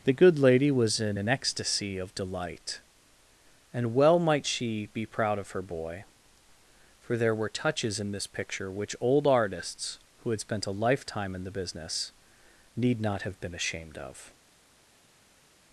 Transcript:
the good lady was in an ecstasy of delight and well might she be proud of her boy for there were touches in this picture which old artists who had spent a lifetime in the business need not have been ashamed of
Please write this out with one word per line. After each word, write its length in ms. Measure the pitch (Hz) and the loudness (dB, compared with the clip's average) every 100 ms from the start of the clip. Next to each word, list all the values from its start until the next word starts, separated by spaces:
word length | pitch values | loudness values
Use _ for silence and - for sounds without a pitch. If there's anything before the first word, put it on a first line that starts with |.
the 100 | - | 2
good 260 | 131 180 151 | 8 8 10
lady 320 | 135 127 147 | 8 8 6
was 280 | 131 113 - | 4 2 2
in 200 | 107 101 | 0 0
an 100 | 101 | 0
ecstasy 680 | 131 - - 104 - 101 95 | 0 -2 -4 -4 -4 -4 -6
of 180 | 92 | -6
delight 640 | - 95 92 87 - - - _ _ _ _ _ _ _ _ _ | -6 -6 -6 -6 -8 -12 -14 _ _ _ _ _ _ _ _ _
and 200 | 123 120 | -4 0
well 240 | 120 147 175 | 4 6 6
might 300 | 165 147 - | 4 0 0
she 400 | - 120 107 104 | -4 -4 -4 -6
be 120 | 117 | -8
proud 320 | 110 - 110 104 | -6 -2 0 0
of 140 | 95 | -4
her 100 | 98 | -8
boy 440 | 95 85 80 87 - _ _ _ _ _ _ _ - _ | -6 -8 -8 -10 -16 _ _ _ _ _ _ _ -20 _
for 140 | - 117 | -4 0
there 180 | 117 | 2
were 140 | 110 107 | 2 -4
touches 500 | - 156 156 117 101 | -2 -4 -2 -4 -2
in 140 | 101 | -4
this 120 | 101 | -6
picture 460 | - - 98 - 98 | -8 -8 -8 -8 -8
which 240 | 95 104 - | -6 -8 -2
old 260 | 123 143 143 | 2 4 4
artists 720 | 127 107 87 - - - - _ _ | 4 2 -4 -10 -10 -12 -12 _ _
who 100 | 120 | -4
had 100 | 110 | -4
spent 280 | - 107 101 | -4 -6 -4
a 140 | 98 | 0
lifetime 540 | 113 135 - 107 98 | 2 2 -2 -8 -6
in 80 | 92 | -6
the 80 | 92 | -8
business 640 | 98 87 87 80 - - - _ _ - - _ - | -8 -8 -10 -8 -8 -8 -12 _ _ -20 -20 _ 0
need 240 | 123 113 | 0 2
not 220 | 107 98 | -2 -2
have 180 | 104 92 | -6 -8
been 140 | 87 | -10
ashamed 420 | 85 - 82 80 76 | -6 -6 -6 -12 -12
of 340 | 67 - - - _ _ _ _ _ _ _ _ _ _ _ _ _ | -14 -14 -20 -20 _ _ _ _ _ _ _ _ _ _ _ _ _